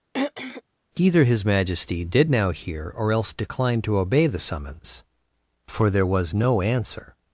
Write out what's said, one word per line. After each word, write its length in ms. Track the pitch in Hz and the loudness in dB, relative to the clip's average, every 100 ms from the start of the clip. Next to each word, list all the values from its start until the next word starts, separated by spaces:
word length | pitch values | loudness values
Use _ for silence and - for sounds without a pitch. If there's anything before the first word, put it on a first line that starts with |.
| _ 262 285 - 262 240 _ _ _ - | _ -4 -4 -6 -14 -16 _ _ _ 2
Either 280 | 185 170 | 4 6
his 180 | 123 117 | 4 4
majesty 600 | 101 98 92 87 - 85 | 2 2 2 -2 -2 -4
did 260 | 85 120 160 | 0 2 2
now 220 | 127 95 | 2 0
hear 420 | 76 - 78 78 - | -4 -8 -8 -8 -4
or 160 | 107 | 0
else 200 | 110 107 | 0 -2
declined 520 | - 110 - 127 117 | -6 -8 -2 -2 0
to 140 | 107 101 | 0 0
obey 280 | 92 135 160 | 2 2 2
the 140 | - | 0
summons, 640 | - 76 71 76 - - _ _ _ _ _ _ - | -2 -4 -8 -12 -12 -12 _ _ _ _ _ _ -14
for 200 | - 107 | 0 2
there 180 | 98 92 | 2 2
was 280 | 95 82 | 0 0
no 280 | 101 120 113 | 0 2 2
answer. 520 | 95 123 101 - - _ _ | 0 -2 -4 -8 -14 _ _